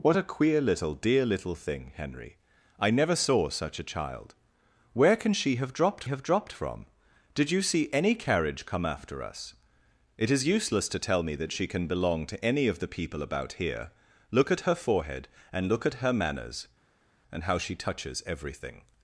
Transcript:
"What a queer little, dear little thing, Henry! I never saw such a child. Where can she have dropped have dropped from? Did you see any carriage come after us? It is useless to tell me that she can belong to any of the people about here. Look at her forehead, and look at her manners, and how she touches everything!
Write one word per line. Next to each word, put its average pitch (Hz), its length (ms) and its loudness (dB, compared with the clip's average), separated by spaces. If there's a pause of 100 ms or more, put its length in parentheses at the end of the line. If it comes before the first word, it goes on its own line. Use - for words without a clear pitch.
"What 160 160 6
a 185 80 2
queer 151 380 4
little, 87 320 2
dear 123 320 4
little 92 300 0
thing, 67 400 -6
Henry! 64 420 -10 (420)
I 104 100 4
never 156 260 4
saw 95 340 4
such - 300 -6
a - 80 -8
child. 65 460 -8 (600)
Where 175 240 6
can 220 160 2
she 135 220 0
have 131 180 -4
dropped 185 320 0
have 135 180 -6
dropped 190 280 0
from? 57 340 -8 (500)
Did 147 160 2
you 185 100 2
see 165 300 0
any 180 240 2
carriage 82 500 0
come 87 200 -2
after 71 360 -6
us? - 340 -12 (600)
It 110 140 0
is 135 160 4
useless 170 420 2
to 95 100 -2
tell 92 220 2
me 80 140 -2
that 76 160 -4
she 95 160 -2
can 90 180 -2
belong 87 420 0
to - 160 -10
any 127 240 0
of 90 120 0
the 87 80 -4
people 80 340 -6
about 67 320 -6
here. 65 380 -6 (400)
Look 127 180 4
at 180 120 0
her 175 140 2
forehead, 73 520 -2 (240)
and 92 160 -2
look 113 180 0
at 139 100 0
her 127 180 -2
manners, 71 560 -4 (640)
and 80 100 -6
how 90 160 2
she - 160 -4
touches - 500 -6
everything! 71 580 -8 (220)